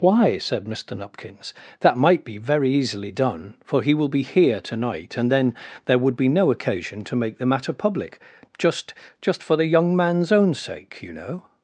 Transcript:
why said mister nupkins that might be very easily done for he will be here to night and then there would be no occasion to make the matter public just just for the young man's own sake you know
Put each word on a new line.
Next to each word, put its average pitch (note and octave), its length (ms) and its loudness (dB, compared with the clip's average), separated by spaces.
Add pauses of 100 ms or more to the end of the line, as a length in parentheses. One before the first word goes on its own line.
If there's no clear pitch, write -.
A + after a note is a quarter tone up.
why F3+ 380 4
said G#2+ 280 -4
mister A2 280 -8
nupkins G2+ 580 -14 (280)
that D3 140 0
might D3+ 300 0
be G#2 140 -12
very C3+ 340 -2
easily G#2 380 -4
done G2 420 -4 (100)
for - 200 -2
he C#3+ 100 0
will D3+ 160 -2
be C#3 140 -2
here B2+ 400 2
to - 160 -8
night A2+ 400 -6
and A#2+ 120 0
then C3 240 2 (300)
there B2+ 140 2
would B2+ 180 2
be C3 140 2
no E3+ 220 4
occasion G2+ 520 -4
to B2+ 140 -4
make A2+ 200 -2
the B2+ 80 -4
matter C3+ 280 0
public D#3+ 440 -4 (400)
just - 360 -2 (260)
just - 240 -2
for D#3 140 2
the E3 80 2
young E3+ 320 4
man's F3 340 2
own G3+ 220 6
sake - 480 -10
you F2 100 -12
know G2 360 -10 (160)